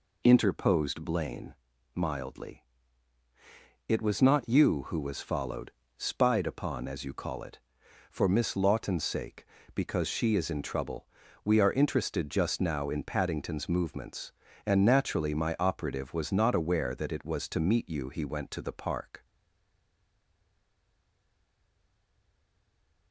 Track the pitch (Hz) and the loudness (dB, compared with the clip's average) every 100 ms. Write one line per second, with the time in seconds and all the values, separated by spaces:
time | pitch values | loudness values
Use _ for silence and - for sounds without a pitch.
0 | _ _ 123 123 104 82 110 87 73 - | _ _ 8 8 6 2 2 4 2 -4
1 | 78 82 71 55 55 - _ _ _ - | -2 -2 -2 -6 -12 -16 _ _ _ -4
2 | 82 71 65 - 52 - _ _ _ _ | -2 -4 -8 -10 -14 -14 _ _ _ _
3 | _ _ _ _ - - - _ - 110 | _ _ _ _ -20 -20 -20 _ -2 0
4 | 107 101 127 143 - 131 135 76 67 82 | 0 4 4 4 2 4 4 2 -2 -4
5 | 69 71 - 78 64 58 60 _ _ _ | -4 -8 -4 -4 -2 -6 -10 _ _ _
6 | - - 123 113 80 - 87 65 65 69 | -10 0 2 2 -2 -6 -6 -6 -6 -8
7 | 71 67 - 64 53 - _ _ _ - | -8 -8 -8 -8 -12 -18 _ _ _ -20
8 | _ - 98 104 113 98 98 110 - 87 | _ 0 2 4 2 2 2 2 0 -2
9 | - 76 58 - _ - - - 92 92 | -2 -6 -6 -14 _ -20 -8 -6 -2 0
10 | 82 - 117 101 80 76 - 85 69 60 | -2 0 2 2 0 -4 -4 -4 -4 -8
11 | _ _ - - 104 110 101 131 143 120 | _ _ -20 -8 2 4 4 4 2 2
12 | - 92 76 98 85 - 87 73 71 73 | -2 -4 -2 0 0 0 0 0 -2 -4
13 | - 107 87 78 - 76 - 87 82 - | -2 0 0 -2 -4 -6 0 0 0 -4
14 | 55 - - _ _ - - 98 104 135 | -10 -12 -14 _ _ -10 0 4 6 4
15 | - 87 76 76 80 - 92 - 76 67 | 2 -2 0 0 -2 0 -2 0 -4 -4
16 | 67 82 78 95 113 104 80 87 65 64 | -4 -4 -2 0 2 2 0 0 0 -4
17 | 76 76 - 78 - 85 82 117 - 76 | -4 -4 -4 -6 -2 0 2 2 0 -6
18 | 65 85 71 73 - - - - - 64 | -4 -6 -4 -4 -6 -8 -8 -6 -6 -6
19 | - - _ _ _ _ _ _ _ _ | -8 -20 _ _ _ _ _ _ _ _
20 | _ _ _ _ _ _ _ _ _ _ | _ _ _ _ _ _ _ _ _ _
21 | _ _ _ _ _ _ _ _ _ _ | _ _ _ _ _ _ _ _ _ _
22 | _ _ _ _ _ _ _ _ _ _ | _ _ _ _ _ _ _ _ _ _
23 | _ | _